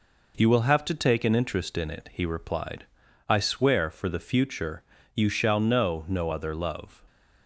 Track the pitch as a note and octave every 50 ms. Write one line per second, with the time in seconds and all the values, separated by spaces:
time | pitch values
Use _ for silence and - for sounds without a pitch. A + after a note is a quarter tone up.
0 | _ _ _ _ _ _ _ - A2+ A2+ A#2+ A#2 A2+ C3 D3 D3 - - E3+ -
1 | - C#3+ A#2+ A#2 - A2+ A2 A#2+ B2 - - F#2 F2 - - - D#2+ D#2 D#2+ E2
2 | - - - - F2+ E2 E2 E2 - - F2 D#2+ - - - - - _ _ _
3 | _ _ _ _ _ - A2 G#2 - - - - B2 C#3 C3 G2 E2 D#2 - -
4 | - F#2 E2 E2 - - - B2+ C3 C3+ - - E2+ D#2 D#2+ E2+ _ _ _ _
5 | _ _ _ A2+ G#2+ G#2 - - - A2 G#2 G#2+ G#2+ A2 A#2+ B2 A2 F2+ E2 D#2+
6 | D#2 E2+ F#2 F2+ E2+ E2 E2+ D#2+ D#2 D#2+ D#2 D#2+ E2+ E2 D2 - - - - -
7 | - _ _ _ _ _ _ _ _